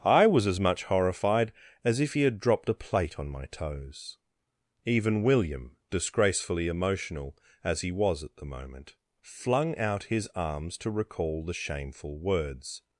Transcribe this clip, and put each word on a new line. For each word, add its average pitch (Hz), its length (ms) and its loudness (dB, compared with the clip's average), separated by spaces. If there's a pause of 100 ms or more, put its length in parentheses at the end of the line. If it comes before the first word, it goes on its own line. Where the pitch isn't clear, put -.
I 143 220 8
was 147 220 6
as 92 120 0
much 92 280 2
horrified 101 640 2 (320)
as 120 160 2
if 143 140 0
he 135 100 2
had 127 160 2
dropped 110 300 2
a 113 60 2
plate - 440 -2
on 71 100 -6
my 67 180 -8
toes. 69 720 -10 (680)
Even 110 400 2
William, 78 520 2 (140)
disgracefully 92 800 0
emotional 85 680 -4 (280)
as 82 160 -2
he 90 120 -4
was 92 300 0
at - 140 -14
the - 100 -12
moment, 65 480 -12 (260)
flung 143 560 -2
out 104 280 -2
his 110 320 -2
arms 80 420 -4
to 113 120 -4
recall 82 540 -4
the 87 100 -6
shameful 73 640 -8
words. 78 640 -4 (180)